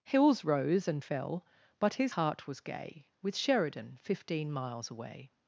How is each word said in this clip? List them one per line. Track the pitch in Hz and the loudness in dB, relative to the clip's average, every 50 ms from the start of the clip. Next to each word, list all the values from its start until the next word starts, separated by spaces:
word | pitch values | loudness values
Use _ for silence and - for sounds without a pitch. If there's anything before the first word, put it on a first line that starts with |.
| _ | _
Hills | - - 269 285 302 254 - - | 2 4 8 8 8 6 4 2
rose | 156 147 139 135 143 170 196 180 | 0 2 2 2 2 2 2 2
and | 196 151 147 | 0 -2 -2
fell, | - - 151 131 135 - - 180 _ _ _ _ _ _ _ _ | -2 -4 -4 -4 -2 -4 -6 -6 _ _ _ _ _ _ _ _
but | 208 208 - | 0 2 2
his | - 269 254 | 2 -2 0
heart | - 180 160 151 - - - | 0 2 0 0 0 -2 -8
was | - 135 - | -10 -10 -10
gay, | _ - - 139 139 - - 151 - _ _ _ | _ -10 -10 -8 -10 -12 -14 -16 -20 _ _ _
With | - 202 196 | -6 -4 -4
Sheridan | - - - 269 233 170 143 - 123 110 120 127 - | -2 2 2 4 4 2 0 -2 -8 -12 -12 -14 -14
fifteen | _ - 196 - - - 170 156 156 151 | _ -4 -4 -4 -2 -4 -4 -2 -2 -2
miles | 147 135 127 123 120 117 117 - | -2 -4 -4 -4 -6 -8 -8 -10
away. | 120 110 117 123 - 127 127 135 _ _ _ | -10 -10 -10 -12 -12 -16 -18 -20 _ _ _